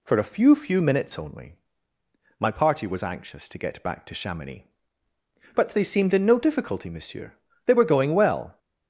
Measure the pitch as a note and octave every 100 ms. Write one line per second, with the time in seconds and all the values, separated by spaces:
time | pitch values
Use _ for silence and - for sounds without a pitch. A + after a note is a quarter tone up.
0 | - A2 G#2 - B3+ D4 - F#3 D3+ C3+
1 | - - D2+ - B1+ - _ _ _ _
2 | _ _ _ _ A2 - D#3 C#3+ G#2 F#2
3 | F#2 E2+ - C#2 - F2 - - F2+ -
4 | - - G#2 E2+ C#2 C2 _ _ _ _
5 | _ _ _ _ _ - G#3 G#3+ G3 G3+
6 | F#3+ F#3+ G3+ A#3+ D#4 D4 - G2 - E2
7 | - - - _ _ _ - B3 F#3 C#3+
8 | C#3 E3+ G3+ D2 - _ _ _